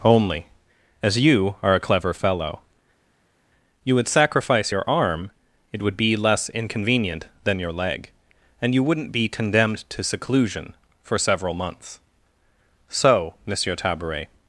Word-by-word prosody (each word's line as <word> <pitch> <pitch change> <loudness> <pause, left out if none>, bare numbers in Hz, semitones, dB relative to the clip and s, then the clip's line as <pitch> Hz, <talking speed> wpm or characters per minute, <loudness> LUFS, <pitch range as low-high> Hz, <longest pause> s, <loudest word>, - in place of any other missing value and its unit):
Only, 110 -5 +4 0.6
as 105 +2 +2
you 100 -9 +4
are 95 -1 +4
a 95 - +2
clever 90 -2 +1
fellow, 90 -6 -2 1.2
you 130 - +3
would 120 -2 +2
sacrifice 150 -1 +3
your - - -3
arm; 85 +5 0 0.4
it 105 -2 -8
would 100 -2 -2
be 110 0 +3
less 110 -1 +2
inconvenient 110 -5 -1 0.2
than 100 -2 0
your 85 -2 -5
leg; 90 +2 -5 0.5
and 120 +1 +1
you 130 0 +3
wouldn't 155 0 -1
be 115 -2 +1
condemned 110 0 +1
to - - -7
seclusion 125 -6 -1 0.3
for - - -2
several 90 -2 +1
months." 90 -1 -9 0.9
"So, - - +3
Monsieur - - -1
Tabaret 80 -2 -4
105 Hz, 135 wpm, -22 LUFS, 90-115 Hz, 1.2 s, Only